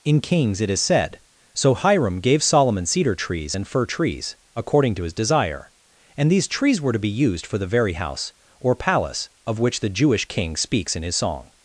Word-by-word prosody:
"In 150 0 +4
Kings 130 - 0
it 110 -2 0
is 95 - +1
said, - - +1 0.3
'So 135 -2 +4
Hiram 170 - +2
gave 140 +8 +3
Solomon 125 - +4
cedar 185 - +2
trees 80 -4 -5
and 100 +1 -4
fir - - -1
trees, - - -3 0.2
according 140 -7 +2
to 90 - -7
his 85 -1 -6
desire,' 110 - -1 0.4
and 145 +2 +2
these 190 0 +4
trees 275 -6 +1
were 135 -4 0
to 115 -2 -3
be 105 - 0
used 105 - 0
for 110 - -4
the 100 - -4
very 110 -2 +1
house, - - -6 0.3
or 125 -1 +1
palace, - - -1 0.2
of 115 -1 -4
which 120 +1 0
the 110 - -2
Jewish 140 +10 +2
king 80 -2 -4
speaks - - -1
in 85 - -7
his 85 +1 -2
Song. - - -2
115 Hz, 205 wpm, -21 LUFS, 95-150 Hz, 0.4 s, In